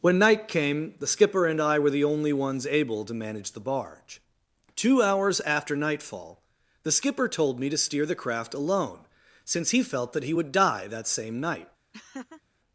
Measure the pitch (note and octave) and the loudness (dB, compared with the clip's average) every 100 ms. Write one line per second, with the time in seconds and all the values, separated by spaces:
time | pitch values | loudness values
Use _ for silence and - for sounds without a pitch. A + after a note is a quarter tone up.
0 | F3 F#3 G#3+ A3 - E3 C#3+ D3 D#3+ - | 6 6 6 4 2 0 0 -2 -6 -8
1 | C#3+ - G#3 F#3 E3+ D#3 D3+ D3+ D3 C#3+ | -6 4 4 4 0 2 2 4 2 2
2 | D3 D3+ D3+ C#3+ C3+ C3+ A#2+ D3 C3+ G#2+ | 0 0 0 0 -2 -4 0 0 0 -4
3 | G#2 A#2 G#2+ A2 G2 A#2 A2 C3+ F2+ D2+ | -6 -6 -6 -8 -10 -10 -6 -6 -6 -14
4 | _ - _ _ _ _ _ - A3+ C4+ | _ -20 _ _ _ _ _ 0 4 6
5 | G3+ G3 G3 F3+ D3+ D3 D3 D3 D3+ D3+ | 6 4 2 0 0 -2 0 -2 -2 -4
6 | - F#2+ E2 - _ _ _ _ D#3 - | -6 -14 -16 -20 _ _ _ _ -2 0
7 | C#4 C4+ B3 - D3 B2 C#3 D3 - C#3+ | 0 0 -2 2 0 0 -4 -2 -2 -2
8 | D3+ E3+ B2+ A#2 A#2 - D3 G3 C3+ E2+ | -2 -4 -4 -6 -6 -6 0 0 -2 -8
9 | - _ _ _ - F3 D#3+ B3 A#3 C3 | -20 _ _ _ -6 -4 0 0 0 -2
10 | B2 D#3 C3+ E3 D3+ E3+ F#3 G#2+ G2+ A2+ | -2 -4 -2 -2 0 2 2 2 -8 -8
11 | A2+ - A2 A#2 D#3+ A#2 D#2+ _ _ A3 | -6 -6 -6 -6 -4 -6 -10 _ _ -20
12 | - C4+ B3+ D#4+ _ _ _ | -16 -16 -16 -20 _ _ _